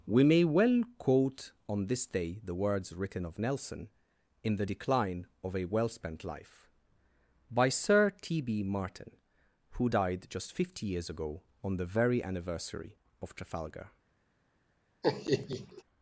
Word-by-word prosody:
We 120 +7 +7
may 160 +4 +9
well 220 +10 +6 0.2
quote 135 - +2 0.2
on 100 -1 -1
this 125 +4 -1
day 90 -1 -4
the 90 -3 -6
words 100 -1 -1
written 90 +1 -5
of 85 -1 -10
Nelson, 130 +5 -4 0.5
in 110 -1 +1
the 100 0 -1
decline 100 -4 0 0.2
of 95 +1 -4
a 90 - -2
well 110 +5 +1
spent 80 -9 -10
life, - - -12 0.8
by 125 +2 +5
Sir 205 +10 +6
T 195 -5 -4
B 110 -7 -2
Martin, 95 -1 -5 0.5
who 125 0 0
died 95 -6 0
just 95 - -7
fifty 180 -10 -4
years 85 -3 -3
ago 75 -1 -7 0.2
on 95 -2 -2
the 90 - -3
very 120 +5 +3
anniversary 90 -3 -7 0.2
of - - -11
Trafalgar. - - -9
105 Hz, 140 wpm, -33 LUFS, 90-130 Hz, 0.8 s, may